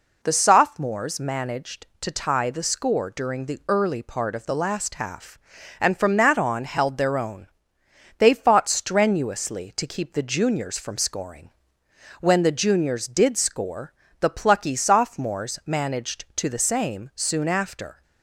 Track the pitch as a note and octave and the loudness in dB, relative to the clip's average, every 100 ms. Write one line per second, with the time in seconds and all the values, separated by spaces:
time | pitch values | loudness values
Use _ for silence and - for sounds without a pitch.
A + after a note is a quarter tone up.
0 | _ _ - D#3 - G3 C#4+ - C3 G#2 | _ _ -2 0 6 6 6 0 -6 -4
1 | B2+ - C#3 C3+ B2+ A#2+ - - - _ | -6 -6 -4 -4 -4 -8 -10 -18 -18 _
2 | - - - C3+ B2 C3+ E3 - C4 F3 | -10 -6 0 0 0 -2 -6 -2 0 0
3 | F#2+ G#2 B2+ C3 C3+ D3 - G3+ G3 B2 | -2 -6 -6 -4 -6 -8 0 0 0 -4
4 | - B2+ A2+ A2+ - C#3 F3 G#3 - - | -6 -4 -4 -4 -4 -2 -2 -4 -6 -6
5 | G2 F2+ - - _ - - - F3+ F#3 | -10 -10 -18 -20 _ -20 -20 -2 0 2
6 | G3+ G3+ B3 D4 C3 A#2 C3 D#3+ C#3 C3+ | 2 4 4 4 0 -2 -4 0 0 0
7 | C3+ C#3 A2+ F#2+ G2 _ _ _ _ _ | -2 -2 -4 -10 -20 _ _ _ _ _
8 | - _ A3 C4 - G#3 - - - F#3+ | -20 _ 6 6 4 4 4 -6 0 2
9 | G#3+ F#3 A#2+ F#2+ - G#2 F#2 - C#3 - | 2 2 -2 -6 -8 -8 -8 -10 -8 -8
10 | D#3+ - B2+ C3+ A#3+ F#3+ F#2+ - - G#2 | -4 -4 -2 0 0 0 -4 -8 -10 -6
11 | - G2 F2+ D#2 F2+ _ _ _ _ _ | -6 -6 -10 -14 -20 _ _ _ _ _
12 | - - E3+ F3+ E3+ C#3+ G#3 F#3+ D3+ A#2+ | -20 -2 2 4 4 2 2 2 2 -2
13 | A#2+ B2+ B3+ A3+ - - F#2+ E2+ C#3+ _ | -4 2 2 2 -4 -4 -8 -8 -14 _
14 | _ _ E3 - G#3+ G3+ D3 B2+ - G3+ | _ _ -2 0 2 4 2 -2 4 4
15 | A#3 - B2 G2 A2 - - D#3 C#3+ B2+ | 4 -4 -6 -6 -8 -10 -4 -4 -2 -4
16 | A#2 - - - D#3 A#2+ - A#3+ F#3 G2 | -6 -12 -10 -6 -6 -2 -2 -2 -4 -6
17 | A#2+ - - D#3+ D3+ F#3 G3 - F#2 - | -12 -8 -4 -2 -2 -2 -4 -10 -16 -16
18 | _ _ | _ _